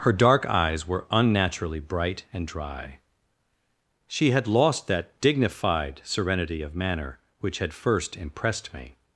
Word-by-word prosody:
Her - - +5
dark - - +6
eyes 80 -1 +1
were 90 0 -3
unnaturally 95 -7 +2
bright 90 +4 -4
and 85 -3 -6
dry. 70 -3 -10 1.1
She 150 -4 +3
had 130 -2 +2
lost 120 +7 +3
that 90 -3 -3
dignified 100 - +1
serenity 85 -4 -2
of 75 0 -10
manner 80 -8 -4 0.2
which - - -4
had - - -3
first - - -1
impressed 75 - -4
me. 65 +2 -15
85 Hz, 140 wpm, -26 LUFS, 75-100 Hz, 1.1 s, dark